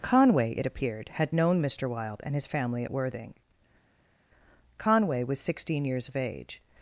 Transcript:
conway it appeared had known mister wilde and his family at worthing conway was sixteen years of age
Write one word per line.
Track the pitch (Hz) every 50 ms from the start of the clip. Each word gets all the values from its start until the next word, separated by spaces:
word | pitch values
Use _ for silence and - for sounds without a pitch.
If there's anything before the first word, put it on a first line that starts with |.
conway | - - 247 262 269 262 196 139 113 113 -
it | - -
appeared | 131 - - 135 120 110 110 - -
had | - - 156 151 160
known | 165 165 170 180 180
mister | 147 139 - - 139 127
wilde | 120 113 110 107 107 - -
and | 139 143
his | 147 -
family | - - 147 127 120 120 120
at | 120 -
worthing | 117 135 131 131 123 113 113 117 - _ _ _ _ _ _ _ _ _ _ _ _ _ _ _ _ _ _ _ _ _ _ _ _ _ _ _ _
conway | - - 220 220 226 214 180 139 123
was | 123 127 139 135
sixteen | - - 165 - - - 160 143 143
years | 135 127 127 123
of | - -
age | 135 131 113 87 67 62 - - - _ _ _ -